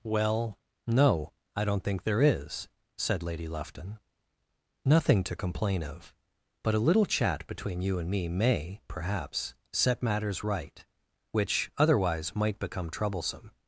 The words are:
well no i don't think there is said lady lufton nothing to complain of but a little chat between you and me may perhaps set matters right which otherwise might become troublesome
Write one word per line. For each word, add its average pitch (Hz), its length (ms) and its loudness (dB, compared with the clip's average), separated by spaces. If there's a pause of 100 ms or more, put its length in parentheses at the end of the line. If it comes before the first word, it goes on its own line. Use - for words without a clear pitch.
well 107 540 0 (300)
no 113 460 4 (220)
i 104 80 0
don't 101 200 0
think 98 200 -2
there 107 180 2
is 117 460 0 (300)
said 92 240 -2
lady 82 260 -4
lufton 80 520 -8 (840)
nothing 135 420 6
to 92 100 -4
complain 92 480 0
of 73 300 -10 (500)
but 110 120 0
a 107 40 2
little 180 260 4
chat 87 420 0
between 90 340 -4
you 95 180 0
and 85 100 -2
me 95 180 0
may 92 600 0
perhaps 85 680 -6 (180)
set - 300 -2
matters 107 420 -2
right 92 440 -4 (460)
which - 460 -2
otherwise 95 580 2
might 107 240 0
become 87 300 -4
troublesome 101 600 -4 (160)